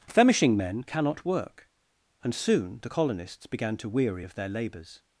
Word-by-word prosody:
Famishing 230 - +7
men 100 +4 -2
cannot 155 +3 -2
work, 180 -1 -3 0.5
and 120 -1 -2
soon 115 - +1
the - - -9
colonists 115 - -3
began 110 0 -3
to 110 - -8
weary 110 -8 0
of 90 0 -14
their 100 -1 -5
labours. 100 -5 -8
115 Hz, 160 wpm, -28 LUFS, 95-155 Hz, 0.5 s, Famishing